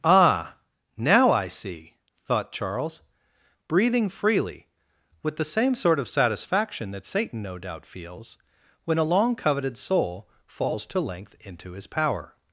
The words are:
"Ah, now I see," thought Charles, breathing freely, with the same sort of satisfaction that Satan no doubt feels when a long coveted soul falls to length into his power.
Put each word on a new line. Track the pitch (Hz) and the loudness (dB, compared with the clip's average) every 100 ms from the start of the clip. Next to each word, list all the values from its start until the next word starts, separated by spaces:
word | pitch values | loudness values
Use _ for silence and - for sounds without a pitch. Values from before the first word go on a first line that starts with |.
"Ah, | 156 190 170 92 80 - _ _ _ - | 6 8 6 4 -4 -16 _ _ _ -4
now | 123 214 254 | 4 4 6
I | 120 90 | 2 -2
see," | - 101 82 80 _ _ _ | -8 -8 -10 -14 _ _ _
thought | - 117 101 | 0 0 0
Charles, | - 98 104 156 - _ _ _ _ _ _ - | -6 -4 -2 -6 -10 _ _ _ _ _ _ 0
breathing | 165 240 240 208 | 2 4 2 0
freely, | - 208 214 98 76 _ _ _ _ _ _ | 0 2 2 0 -6 _ _ _ _ _ _
with | 156 151 | -6 -2
the | |
same | 151 - 254 | -2 2 2
sort | 247 175 151 | 2 2 2
of | 127 | 0
satisfaction | - 120 107 - 190 220 - 101 | 2 2 0 -2 -2 -2 -6 -8
that | 98 | -8
Satan | - 196 226 117 | -4 -4 -4 -6
no | 101 92 | -6 -8
doubt | 92 80 - | -8 -10 -12
feels | 92 85 90 - - _ _ _ _ - | -12 -12 -12 -14 -18 _ _ _ _ -2
when | 160 | 0
a | |
long | 156 180 240 | 2 2 2
coveted | 233 156 139 131 117 | 0 0 0 -2 -6
soul | - 180 95 90 - _ _ | 0 0 0 -6 -14 _ _
falls | - 127 143 - | -4 -4 -2 -4
to | 185 | -4
length | 135 90 98 - | -4 -6 -12 -16
into | 101 87 95 | -16 -12 -12
his | 92 - | -10 -6
power. | - 156 95 73 _ _ | -2 0 -2 -6 _ _